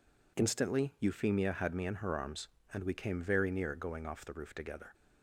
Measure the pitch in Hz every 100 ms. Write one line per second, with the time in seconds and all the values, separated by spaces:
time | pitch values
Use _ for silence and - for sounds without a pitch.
0 | _ _ _ - 113 - 107 135 139 -
1 | 101 - 110 101 95 90 87 87 90 101
2 | 101 78 69 76 - _ _ 101 92 92
3 | 92 90 87 98 95 92 85 73 85 82
4 | 78 78 - 73 73 - 78 76 - -
5 | _ _